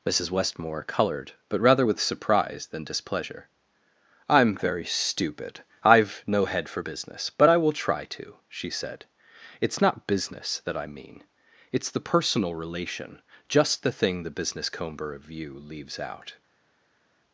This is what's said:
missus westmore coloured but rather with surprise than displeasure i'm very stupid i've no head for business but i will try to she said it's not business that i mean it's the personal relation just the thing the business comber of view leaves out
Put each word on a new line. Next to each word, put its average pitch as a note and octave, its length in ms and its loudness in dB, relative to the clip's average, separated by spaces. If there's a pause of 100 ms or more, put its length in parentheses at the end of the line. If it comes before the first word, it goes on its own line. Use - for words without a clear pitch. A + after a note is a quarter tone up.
missus F2 260 -2
westmore E2 520 -2
coloured D#2 500 0 (140)
but F#2+ 140 -2
rather B2+ 240 6
with G#2+ 160 2
surprise - 680 0
than D#2 180 -8
displeasure - 640 -6 (800)
i'm B2 260 6
very F2 300 -2
stupid - 800 -4 (180)
i've A2 440 6
no G2+ 200 2
head F2 220 -2
for - 140 -6
business - 500 -10
but D3+ 200 6
i E3+ 80 6
will D#3 160 2
try - 340 -2
to - 300 -14 (120)
she - 220 -8
said - 360 -8 (540)
it's - 200 -2
not - 260 2
business - 580 -2
that D#2+ 120 -4
i D2+ 100 -4
mean - 380 -16 (480)
it's - 180 -2
the A#2 100 -4
personal G#2+ 540 0
relation E2 680 -8 (260)
just - 340 2
the B2+ 100 0
thing F2+ 300 0
the E2 80 -6
business D#2+ 380 -6
comber D2+ 460 -8
of C#2 80 -16
view D2+ 360 -10
leaves D2 400 -12
out A#1+ 380 -10 (960)